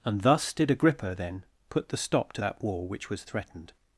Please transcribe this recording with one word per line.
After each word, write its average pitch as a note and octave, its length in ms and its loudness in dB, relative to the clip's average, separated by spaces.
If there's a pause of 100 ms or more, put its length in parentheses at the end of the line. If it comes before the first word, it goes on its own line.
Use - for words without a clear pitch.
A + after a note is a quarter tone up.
And G#2 180 -2
thus C#3 320 4
did D3 180 2
Agrippa C3 440 2
then F2+ 300 -8 (240)
put - 200 -4
the C#3+ 80 -4
stop - 360 0
to G#2+ 120 -6
that G2+ 240 -4
war F2+ 240 -4
which G2+ 240 -8
was G2 120 -4
threatened. - 500 -8 (260)